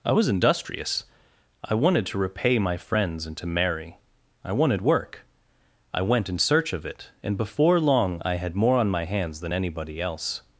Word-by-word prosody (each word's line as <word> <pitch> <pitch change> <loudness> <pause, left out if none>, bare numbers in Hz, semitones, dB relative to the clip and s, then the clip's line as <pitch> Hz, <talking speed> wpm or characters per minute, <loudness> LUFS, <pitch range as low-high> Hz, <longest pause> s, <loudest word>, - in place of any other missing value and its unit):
"I - - +2
was 220 -1 +4
industrious; 95 - +1 0.6
I 110 - -1
wanted 145 - +3
to - - -5
repay 100 +6 +1
my 90 -5 0
friends 85 -5 -2
and 80 - -11
to - - -8
marry; 85 -1 -2 0.4
I - - -7
wanted - - +2
work; - - 0 0.7
I 90 - -1
went 105 -1 +1
in 90 - -3
search 160 - +3
of 90 -5 -6
it; - - -11
and 100 0 -2
before 150 - +3
long 120 - +2
I 90 -1 -1
had 90 -1 -5
more 120 +6 +4
on 110 -4 +2
my 85 -3 -1
hands 85 -5 -4
than 85 0 -5
anybody 85 -3 -4
else. 80 -3 -4
95 Hz, 185 wpm, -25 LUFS, 85-115 Hz, 0.7 s, was